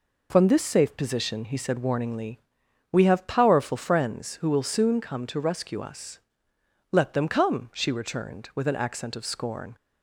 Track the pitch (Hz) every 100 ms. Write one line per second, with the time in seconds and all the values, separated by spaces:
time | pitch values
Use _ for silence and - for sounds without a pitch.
0 | _ _ _ 185 190 302 - 190 143 -
1 | 131 123 - 110 110 135 - 123 127 120
2 | 117 113 110 117 _ _ _ _ _ 180
3 | 190 185 - - 240 160 - 127 - 170
4 | 123 - - - 160 143 131 - 226 233
5 | - 131 123 151 156 180 - 107 107 -
6 | - - _ _ _ _ _ _ _ 185
7 | 139 147 151 - 381 165 117 - - 117
8 | 113 131 113 95 - - 139 135 120 -
9 | 120 117 - - 120 110 92 117 _ _